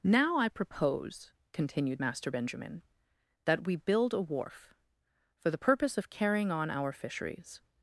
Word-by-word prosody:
"Now 275 - +6
I 230 -7 +4
propose," 170 -9 -3 0.2
continued 140 -3 -1
Master 130 +1 -2
Benjamin, 125 -2 -5 0.6
"that 160 +2 +3
we 185 -2 +1
build 215 +9 +2
a - - +2
wharf, 150 -9 -6 0.6
for 165 - +1
the 160 - -3
purpose 270 - +3
of 205 - -3
carrying 210 -1 +2
on 155 -1 -1
our 140 0 -2
fisheries. - - -8
170 Hz, 145 wpm, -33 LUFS, 140-215 Hz, 0.6 s, Now